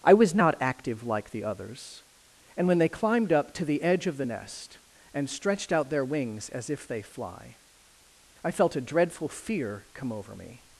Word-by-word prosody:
I 180 - +11
was 205 -2 +8
not 165 -7 +5
active 130 -3 -2
like 105 -3 -3
the 110 -4 -8
others, 105 -2 -9 0.5
and 175 +1 +2
when 180 -1 +5
they 165 -1 +6
climbed 220 0 +1
up 145 -2 +3
to 175 - -3
the 150 -1 0
edge 175 +2 +3
of 170 -6 -2
the 135 - -2
nest 120 -4 -9 0.3
and 140 -1 -3
stretched 200 +7 -2
out 155 -5 +2
their 145 -3 0
wings 125 -7 -4
as 125 +1 -8
if 145 -1 -5
they 115 -3 -5
fly, - - -13 0.9
I 165 - 0
felt 170 - +3
a 145 - -1
dreadful 170 +4 0
fear 105 - -5
come 125 -4 -7
over 105 -2 -11
me. - - -18
145 Hz, 195 wpm, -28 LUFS, 120-175 Hz, 0.9 s, I